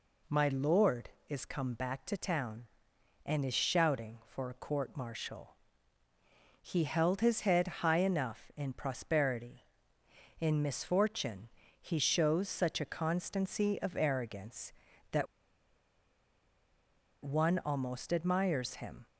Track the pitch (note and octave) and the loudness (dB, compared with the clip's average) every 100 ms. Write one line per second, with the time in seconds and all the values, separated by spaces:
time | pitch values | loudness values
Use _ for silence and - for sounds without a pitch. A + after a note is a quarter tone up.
0 | _ _ _ D3 D3 C3+ D3 F3+ G3+ B2 | _ _ _ 2 2 2 4 6 4 2
1 | - - _ C#3 - - C3 A#2 B2+ C3+ | -8 -18 _ -8 -6 -4 -4 -4 -4 -6
2 | - G3+ - D#3+ A#2+ A2 A#2+ _ _ _ | -6 -6 -2 -2 -2 -8 -14 _ _ _
3 | _ _ - D3+ C3+ - - F3 E3 B2+ | _ _ -2 0 0 0 2 4 4 2
4 | A2+ A2+ - - B2+ B2 - D3 C3 D3 | -6 -14 -12 -8 -6 -8 -4 -2 -2 -6
5 | A#2+ A2+ - G2+ - _ _ _ _ _ | -6 -6 -10 -10 -14 _ _ _ _ _
6 | _ _ _ _ - _ - F3+ D3+ E3 | _ _ _ _ -20 _ -2 0 2 4
7 | E3 G3 A#3 A3+ G#3 F3 F3+ - E3 E3 | 2 4 2 2 4 4 2 0 2 4
8 | F#3+ F3 B2+ G#2+ - - C#3 - C#3 B2 | 2 2 -2 -6 -16 -6 -6 -4 -6 -6
9 | - D#3 C#3 A#2+ A#2+ A#2+ _ _ _ _ | 0 2 4 0 -8 -16 _ _ _ _
10 | _ - - - D#3+ D3+ D3 - - F3+ | _ -20 -20 -2 0 2 0 -2 0 2
11 | G#3+ - B2+ G2 A2+ - - _ - D#3+ | 2 0 -6 -8 -16 -20 -20 _ -4 -2
12 | - - D3+ E3 G3 - E3 - D3 - | 0 4 4 2 0 0 -2 0 -6 -2
13 | D#3+ F3 - G3 F#3+ - G#3 G3+ F#3 F3+ | -2 -2 -2 -4 -4 0 0 0 -2 0
14 | D3 C3+ A#2 G2+ G2+ - - - _ - | 0 0 -4 -8 -10 -12 -16 -18 _ -20
15 | _ D3+ C3+ _ _ _ _ _ _ _ | _ -2 -2 _ _ _ _ _ _ _
16 | _ _ _ _ _ _ _ _ _ _ | _ _ _ _ _ _ _ _ _ _
17 | _ _ C#3+ D3+ D#3+ F3+ - C#3+ B2+ B2 | _ _ -2 2 2 2 0 -2 -2 -6
18 | - E3+ E3+ F#3 F#3+ C#3+ B2+ - G#2+ C#2 | -2 0 2 2 2 0 -4 -8 -10 -10
19 | - | -18